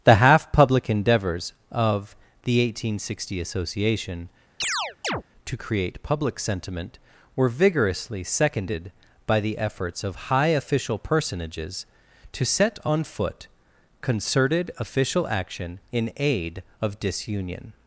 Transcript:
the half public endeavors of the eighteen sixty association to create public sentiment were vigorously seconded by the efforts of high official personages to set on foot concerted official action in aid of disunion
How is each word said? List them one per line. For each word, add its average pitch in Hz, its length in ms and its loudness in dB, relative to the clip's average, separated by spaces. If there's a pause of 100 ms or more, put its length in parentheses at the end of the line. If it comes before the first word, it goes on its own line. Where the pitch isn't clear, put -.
the 120 120 10
half 131 360 6
public 127 380 6
endeavors 101 640 2 (180)
of 104 440 0 (280)
the 120 160 2
eighteen 113 380 -2
sixty - 420 -6
association 92 880 -2 (1160)
to 123 100 -6
create - 460 -4
public 147 360 -2
sentiment 92 600 -6 (360)
were 131 140 2
vigorously 120 720 0
seconded 92 680 -2 (340)
by 110 140 2
the 104 180 -2
efforts 101 460 -4
of 98 260 -6
high 143 240 4
official 127 460 -2
personages 87 880 -4 (460)
to - 120 -2
set - 400 0
on 156 180 0
foot - 440 -6 (560)
concerted 135 760 0
official 131 500 -2
action 92 520 -6 (120)
in 113 260 -2
aid 90 440 -2 (200)
of 104 180 -4
disunion 98 720 -4 (140)